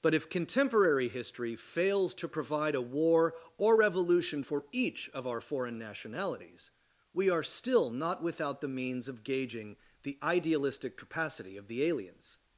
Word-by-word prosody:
But 160 Hz, -1 st, +4 dB
if 155 Hz, +1 st, 0 dB
contemporary 190 Hz, -, +3 dB
history 120 Hz, -1 st, -4 dB
fails 185 Hz, -, +1 dB
to 170 Hz, -, -3 dB
provide 150 Hz, -1 st, -1 dB
a -, -, 0 dB
war 165 Hz, +6 st, +3 dB, 0.2 s
or 220 Hz, +2 st, +6 dB
revolution 175 Hz, -8 st, +4 dB
for 145 Hz, +2 st, -4 dB
each 250 Hz, 0 st, -1 dB
of 130 Hz, -3 st, -8 dB
our 120 Hz, -2 st, -3 dB
foreign 125 Hz, -2 st, -5 dB
nationalities, 105 Hz, -3 st, -8 dB, 0.4 s
we 190 Hz, 0 st, +2 dB
are 165 Hz, -3 st, +1 dB
still 245 Hz, -, +3 dB
not 165 Hz, +9 st, -3 dB
without 160 Hz, -4 st, -3 dB
the 145 Hz, -, -4 dB
means 130 Hz, -1 st, -4 dB
of 125 Hz, -5 st, -10 dB
gauging 115 Hz, -5 st, -4 dB, 0.3 s
the 140 Hz, 0 st, -7 dB
idealistic 155 Hz, -6 st, 0 dB
capacity 155 Hz, -12 st, -5 dB
of 100 Hz, 0 st, -15 dB
the 125 Hz, +5 st, -2 dB
aliens. 155 Hz, -, -3 dB
150 Hz, 155 wpm, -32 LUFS, 125-170 Hz, 0.4 s, or